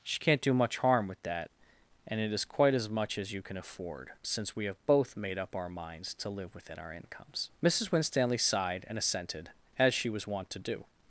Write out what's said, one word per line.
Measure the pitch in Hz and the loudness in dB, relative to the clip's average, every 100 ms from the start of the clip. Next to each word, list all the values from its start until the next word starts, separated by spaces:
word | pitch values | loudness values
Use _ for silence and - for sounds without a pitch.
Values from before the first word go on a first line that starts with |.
She | - - | -6 0
can't | - 147 | 4 6
do | 135 | 6
much | 127 117 - | 6 4 4
harm | 127 123 98 | 6 6 4
with | 90 | -6
that, | 87 85 80 _ _ _ _ _ - | -4 -4 -6 _ _ _ _ _ -6
and | 110 | -2
it | 110 | 0
is | 107 | -2
quite | - - 143 | -4 4 4
as | 135 107 | 4 0
much | 110 107 - | -4 -4 -4
as | 98 | -6
you | 101 | -8
can | - 95 | -8 -10
afford, | - - 85 71 62 - | -10 -10 -10 -10 -12 -12
since | - - 101 | -6 -4 -4
we | - | -4
have | 104 95 - | -6 -4 4
both | 143 127 - | 4 4 -4
made | 101 92 | -6 -6
up | 95 | -4
our | 95 90 | -6 -6
minds | 90 82 80 92 | -8 -10 -10 -12
to | - 104 | -8 -8
live | 101 92 | -8 -8
within | 85 - 85 | -12 -14 -12
our | 82 | -10
incomes." | 85 - - - - - _ | -12 -14 -16 -10 -8 -8 _
Missus | 170 - 208 | 2 2 2
Winstanley | 165 156 139 123 120 | 0 2 2 2 2
sighed | - 101 92 92 - | 2 2 0 -4 -6
and | 110 | -4
assented, | - 95 87 80 90 - _ - | -2 -2 -6 -10 -12 -18 _ 2
as | 131 | 4
she | - 120 | 4 -2
was | 107 | -2
wont | 104 101 92 | -2 -4 -4
to | 98 | -8
do. | - 107 - _ _ | -4 -6 -8 _ _